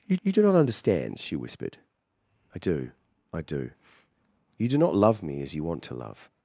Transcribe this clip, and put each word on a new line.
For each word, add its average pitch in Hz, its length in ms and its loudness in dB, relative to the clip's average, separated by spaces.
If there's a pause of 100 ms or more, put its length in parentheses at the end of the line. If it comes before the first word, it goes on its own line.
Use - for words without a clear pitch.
"You 190 160 0
you 190 100 0
do 208 100 4
not 196 140 6
understand," 101 640 2
she - 160 -8
whispered. - 420 -8 (760)
"I - 40 -14
do. 73 340 -2 (400)
I 82 100 -6
do. 69 300 -8 (880)
You 113 100 -2
do 139 100 2
not 156 180 2
love 104 260 4
me 71 200 -6
as 69 120 -8
you 78 100 -6
want 82 200 -6
to 64 100 -12
love." 58 360 -14 (140)